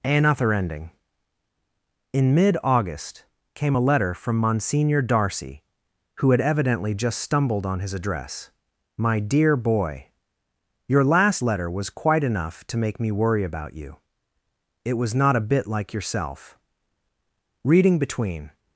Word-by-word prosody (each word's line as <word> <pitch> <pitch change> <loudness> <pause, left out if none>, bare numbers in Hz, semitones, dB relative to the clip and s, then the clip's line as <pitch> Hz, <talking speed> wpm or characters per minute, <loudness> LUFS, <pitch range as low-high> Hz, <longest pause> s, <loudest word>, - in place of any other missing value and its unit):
ANOTHER 145 -4 +3
ENDING 85 -6 -4 1.2
In 135 0 +3
mid 195 +6 +4
August 120 -8 -1 0.3
came 145 -3 0
a 125 - +2
letter 125 -10 +2
from 115 +6 -4
Monsignor 145 +7 +1
Darcy, 100 - -2 0.5
who 135 -2 +3
had 125 - +5
evidently 130 -8 0
just 115 +3 -3
stumbled 125 -9 -1
on 95 -1 -4
his 100 -1 -6
address: 90 -7 -7 0.5
MY 115 -1 0
DEAR 145 +7 +3
BOY: 100 - -2 0.8
Your 140 +2 +4
last 175 +1 +4
letter 100 -8 -2
was 100 +2 -5
quite 155 -1 +1
enough 95 - -4
to - - -6
make 110 -2 -3
me 110 -1 -1
worry 110 0 +1
about 80 -4 -8
you. 75 -3 -14 0.9
It 120 0 -2
was 120 -1 -2
not 140 0 +4
a 110 -3 -1
bit 135 -4 +1
like 105 -2 -5
yourself. 105 -6 -6 1.0
Reading 180 +5 +5
between 95 - -5
115 Hz, 140 wpm, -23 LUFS, 100-140 Hz, 1.2 s, had